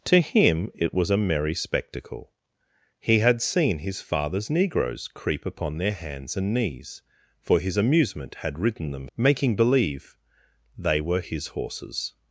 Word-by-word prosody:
To 180 - +7
him 90 - +3
it 85 - -1
was 90 -2 +1
a 100 - +4
merry 80 -6 0
spectacle. 85 - -5 0.7
He 110 -1 +4
had 120 +1 +4
seen 140 - +2
his 95 +5 -6
father's 85 +6 -2
negroes 160 - 0
creep - - -4
upon 75 +1 -5
their 100 +5 0
hands 75 -7 -8
and 95 +2 -1
knees 105 - -3 0.4
for - - +3
his 95 +2 -4
amusement 110 - +2
had 70 - -6
ridden 95 -8 -1
them 65 -1 -9
"making 130 -1 +3
believe" 115 - +2 0.6
they 75 0 +1
were 90 +4 -1
his 80 -4 -6
horses. - - -6
95 Hz, 150 wpm, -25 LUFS, 75-115 Hz, 0.7 s, To